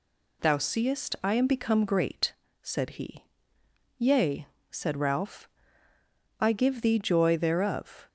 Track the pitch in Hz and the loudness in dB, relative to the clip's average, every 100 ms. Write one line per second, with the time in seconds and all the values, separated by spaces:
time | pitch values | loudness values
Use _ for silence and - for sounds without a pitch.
0 | _ _ _ _ 160 147 - 226 240 277 | _ _ _ _ 2 2 0 -2 -2 -2
1 | - - 196 226 262 262 - 214 208 196 | -8 -6 0 0 2 0 2 0 2 0
2 | 139 - - _ _ _ - - 131 - | -2 -4 -8 _ _ _ -8 -6 -6 -6
3 | - - _ _ _ _ _ _ _ _ | -12 -12 _ _ _ _ _ _ _ _
4 | 240 277 160 143 147 _ _ - 170 143 | 2 4 2 -2 -8 _ _ -6 -4 -2
5 | 143 143 202 - - _ _ _ _ _ | 0 -2 -4 -12 -20 _ _ _ _ _
6 | _ _ _ _ 220 214 262 262 226 226 | _ _ _ _ 0 2 0 2 0 0
7 | - 170 165 165 160 170 202 139 - - | 2 2 4 2 2 0 -2 -4 -8 -20
8 | - | -20